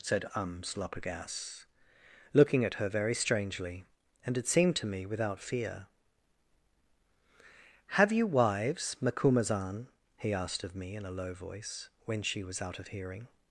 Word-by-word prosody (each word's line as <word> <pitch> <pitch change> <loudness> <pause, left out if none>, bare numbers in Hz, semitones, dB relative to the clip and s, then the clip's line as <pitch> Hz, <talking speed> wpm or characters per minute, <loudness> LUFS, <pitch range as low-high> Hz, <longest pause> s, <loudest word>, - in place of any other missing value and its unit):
said - - +1
Umslopogaas, 90 -3 -6 0.7
looking 140 -3 +8
at - - -2
her 105 - -1
very 105 +3 +1
strangely, 95 -6 -1 0.4
and 125 0 -1
it 120 -2 -3
seemed 170 +4 +6
to - - -1
me 95 -3 -5
without 105 -1 -3
fear. 115 -6 -5 2.0
"Have 205 +3 +7
you 230 +1 +4
wives, 125 - +2
Macumazahn?" 115 -4 +2 0.3
he 105 -2 -2
asked 90 -2 -2
of 100 -1 -9
me 95 +1 -8
in 105 -2 -9
a 95 - -8
low 90 0 -6
voice 95 +3 -9 0.2
when 110 -2 -3
she 100 +1 -1
was 95 +1 -6
out 90 -2 -7
of 95 - -12
hearing. 95 +3 -9
105 Hz, 140 wpm, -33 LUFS, 95-120 Hz, 2.0 s, looking